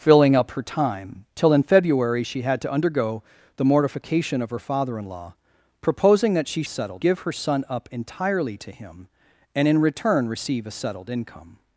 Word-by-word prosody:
filling 150 -3 +8
up 125 -1 +2
her 135 - -6
time, 100 - -4
till 160 -2 +4
in 140 -1 +5
February 135 -10 +3
she 130 +3 -6
had 130 0 -1
to - - -6
undergo 140 -8 -1 0.4
the 135 - -1
mortification 145 +1 +1
of 115 - -6
her 120 - -6
father 135 -4 -4
in 105 - -9
law 90 -2 -14 0.5
proposing 200 - +4
that 160 -4 0
she 160 - -3
settled 95 -8 -8
give 180 +1 +2
her 170 - -5
son 140 -4 -2
up 125 -3 -7
entirely 145 - -4
to 110 - -15
him, 90 -4 -19 0.5
and 140 +1 +2
in 155 +1 +4
return 155 - +1
receive 115 0 -4
a 110 - -11
settled 95 +2 -8
income. 95 -9 -9
135 Hz, 185 wpm, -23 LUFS, 115-155 Hz, 0.5 s, filling